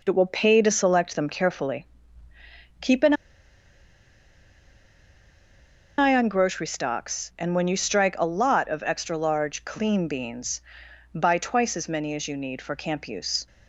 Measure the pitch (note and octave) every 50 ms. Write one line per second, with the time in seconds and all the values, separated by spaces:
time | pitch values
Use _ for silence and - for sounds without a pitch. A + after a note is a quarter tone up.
0 | _ G3 F3+ F#3 F#3 F#3 - - - G#3+ A3 A3+ G#3+ G#3+ G#3 - G3+ F#3 F3+ F3
1 | F3 - - - D3 D3 - - F#3 F3+ - - C#3+ C3+ B2+ C#3 - _ - -
2 | - - - - - - - - - - - - - _ _ - - - B3+ B3+
3 | - D4 D4 - _ _ _ _ _ _ _ _ _ _ _ _ - _ _ _
4 | _ _ _ _ _ _ _ _ _ - _ - _ - - _ _ _ _ _
5 | - _ _ _ _ _ _ _ _ _ _ _ - _ _ _ _ _ _ -
6 | C#4 C4+ C4+ B3+ A#3 A3 F#3+ F#3+ F#3 F#3+ - - E3 D3+ - - D3 B2+ A#2 A2
7 | - - - - - - _ - E3+ F3 F3 F3+ F3+ F3+ F#3 F#3 - - G#3 G3+
8 | G3 F#3+ - - E3+ E3 E3+ F#3 A#3+ C#4 A#3+ F3 C#3 - D#3 D3+ - C3 D#3+ -
9 | - - E3+ D#3 D#3+ D#3 D#3 D3+ D3+ D3 - - _ - - A3 A3 G#3+ G#3 G3
10 | E3+ D3+ D3 B2+ B2 A#2 A#2 B2 B2 - - - _ - - - - - - -
11 | - _ - E3+ F#3+ F3 F3 F3 - - - A#3+ A#3+ A3+ - F3 D3 - D#3+ D3+
12 | D3+ D3+ D3+ D3 - - C#3+ C#3 C#3 C3 C3 B2+ - - D3 - - E3 D#3 D3
13 | - - A2 F2+ - - - - - _ _ _ -